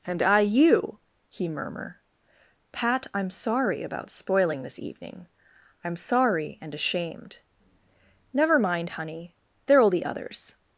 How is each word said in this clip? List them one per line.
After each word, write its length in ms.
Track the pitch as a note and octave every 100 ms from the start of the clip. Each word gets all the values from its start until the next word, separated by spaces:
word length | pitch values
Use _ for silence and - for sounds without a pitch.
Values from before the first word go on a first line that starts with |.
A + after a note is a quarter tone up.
"And 160 | - F3
I 180 | F#3 G#3
you," 600 | G#3 A3 E4 A3 - - _ _ _
he 200 | - E3+
murmur. 520 | D3+ E2 - - F3 _ _ _ _ _ _ _
"Pat, 340 | - A#3+ B3+ -
I'm 180 | G3+ F#3+
sorry 520 | - A3+ B3 B3+ C#3+
about 280 | - - -
spoiling 520 | - - F#3+ F3 C#3
this 160 | B2+ -
evening. 500 | - - - - F3+ _ _ _ _ _
I'm 120 | F3 E3+
sorry 640 | - B3 B3+ E3+ D3 -
and 140 | D#3
ashamed." 640 | D3 - F3 E3+ - - - _ _ _ _ _ _ _ _ _
"Never 260 | B3+ D#4+ D#4
mind, 320 | F#3+ E3+ E3+
Honey. 440 | - D#3+ D#3+ E3+ _ _ _ -
There'll 240 | C#4 G#3+
be 140 | F3
others." 500 | - - - - - - _